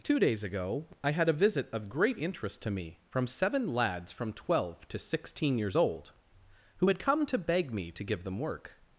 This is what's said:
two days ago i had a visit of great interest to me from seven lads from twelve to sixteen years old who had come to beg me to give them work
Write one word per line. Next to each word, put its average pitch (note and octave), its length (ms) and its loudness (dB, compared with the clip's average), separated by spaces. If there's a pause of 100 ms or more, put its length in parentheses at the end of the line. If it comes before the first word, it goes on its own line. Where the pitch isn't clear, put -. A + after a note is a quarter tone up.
two D4 160 2
days A#2 240 4
ago G2 440 -4 (160)
i C#3+ 80 2
had E3 180 4
a D#3+ 40 4
visit D3 380 2
of G#2 160 -4
great F3 300 0
interest D3+ 460 -4
to G#2+ 80 -2
me F2 380 -6
from B2+ 180 0
seven A3+ 400 0
lads A2+ 440 -2
from A2 220 -6
twelve A#2+ 540 -2
to - 100 -8
sixteen - 640 -2
years G#2 180 0
old G#2 380 0 (640)
who F#3+ 120 6
had F#3+ 120 2
come D4 280 2
to B3+ 120 0
beg E3 340 0
me F2 200 -4
to - 100 -8
give G2+ 220 -2
them F#2+ 140 -4
work A#2+ 360 -6 (240)